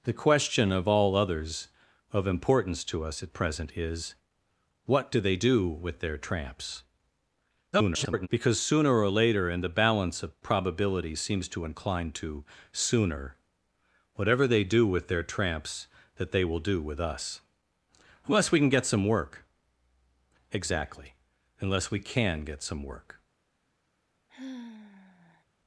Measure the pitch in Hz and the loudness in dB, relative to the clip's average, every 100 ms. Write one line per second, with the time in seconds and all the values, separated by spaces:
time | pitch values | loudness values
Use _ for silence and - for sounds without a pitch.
0 | - 107 151 147 - - 101 92 95 104 | -4 0 4 4 4 2 4 4 4 6
1 | 101 98 98 80 80 80 - _ _ _ | 6 4 2 0 -4 -8 -12 _ _ _
2 | _ 107 95 90 - 131 92 87 - 82 | _ -2 0 0 4 4 2 -6 -4 -4
3 | 80 - 90 - 87 76 - - 82 82 | -6 -8 -12 -4 -2 -2 -6 -4 -4 -4
4 | - - _ _ _ _ _ _ - 135 | -10 -16 _ _ _ _ _ _ 0 0
5 | - 123 98 92 117 123 90 78 87 80 | 2 0 2 2 4 4 2 -2 -8 -6
6 | 82 76 - 90 69 - - - _ _ | -6 -6 -6 -6 -6 -12 -14 -14 _ _
7 | _ _ _ _ _ _ _ 202 104 80 | _ _ _ _ _ _ _ 2 2 0
8 | - 101 92 120 135 107 - 151 147 120 | -2 -4 -2 0 0 0 2 2 4 4
9 | 101 101 117 104 87 87 87 85 110 107 | 2 2 2 2 0 -2 -2 2 4 4
10 | 90 - 87 _ - 104 92 82 101 92 | 0 -4 -12 _ -2 0 0 -2 -2 -2
11 | 82 78 - 101 87 - 80 78 104 90 | -4 -8 -4 -4 -4 -8 -8 -8 -6 -4
12 | 82 - 80 76 - - - - - 120 | -6 -8 -10 -10 -14 -20 -14 -6 0 2
13 | 95 71 69 - _ _ _ _ _ _ | 2 -2 -10 -16 _ _ _ _ _ _
14 | _ - 101 123 135 113 95 110 110 90 | _ -4 2 2 4 2 4 4 4 2
15 | - 87 78 - 95 80 - - - _ | 0 -4 -2 -2 -2 -4 -8 -14 -16 _
16 | _ - 92 98 87 82 80 92 76 73 | _ -8 -2 0 0 -2 -2 -2 -4 -4
17 | 82 71 - - _ _ _ _ _ _ | -6 -6 -12 -14 _ _ _ _ _ _
18 | _ _ - 208 - 165 143 131 - 107 | _ _ 0 2 4 4 6 4 2 2
19 | 98 110 73 - _ _ _ _ _ _ | 2 2 -2 -14 _ _ _ _ _ _
20 | _ _ _ _ _ 104 - 85 71 - | _ _ _ _ _ -6 -2 -2 -4 -12
21 | 65 _ _ _ _ _ 98 95 - 104 | -20 _ _ _ _ _ -2 -2 -2 -6
22 | - 131 107 78 76 76 - 78 69 - | -2 0 0 -2 -8 -10 -10 -8 -10 -14
23 | _ - _ _ _ _ _ _ _ _ | _ -20 _ _ _ _ _ _ _ _
24 | _ _ _ - 262 254 233 220 208 196 | _ _ _ -18 -14 -14 -16 -18 -20 -20
25 | 190 180 170 170 _ _ | -20 _ _ _ _ _